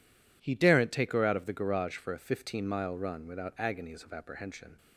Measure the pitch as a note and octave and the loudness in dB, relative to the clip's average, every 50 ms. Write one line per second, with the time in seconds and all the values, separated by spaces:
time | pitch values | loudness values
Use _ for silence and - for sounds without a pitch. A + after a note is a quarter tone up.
0 | _ _ _ _ _ _ _ _ - C#3+ C3 - F3 F3+ E3 C3+ A#2+ G#2+ - - | _ _ _ _ _ _ _ _ -4 -4 2 6 8 8 8 8 6 2 0 -2
1 | B2+ - - A#2 A2 G#2+ G#2 F#2+ F2+ G2 G2 - G#2 G2 G2 F#2+ F2+ F2 - - | -2 0 2 2 4 4 2 0 -2 -4 -4 -2 0 0 2 0 0 -2 -6 -8
2 | - - F2 E2 - - C3 - - - - A2 G2 G2 G2+ G2 G2 F2+ F2+ F2+ | -8 -8 -8 -8 -4 -4 -4 -4 -4 -8 -6 -4 -2 -2 -2 -2 -2 -4 -4 -4
3 | F#2+ F#2+ F2 D#2+ D#2 E2 F2+ F#2 F#2 F#2 - - A2+ A2+ G#2 F2 E2+ E2 D#2+ D#2+ | -4 -6 -6 -6 -10 -10 -8 -8 -8 -8 -6 -4 -4 -4 -4 -4 -10 -12 -12 -16
4 | - - F2 D#2+ - - D2+ - G2+ G2 F2+ - - D2+ D#2 - _ _ _ | -14 -12 -12 -12 -10 -12 -12 -10 -10 -10 -10 -12 -16 -18 -20 -20 _ _ _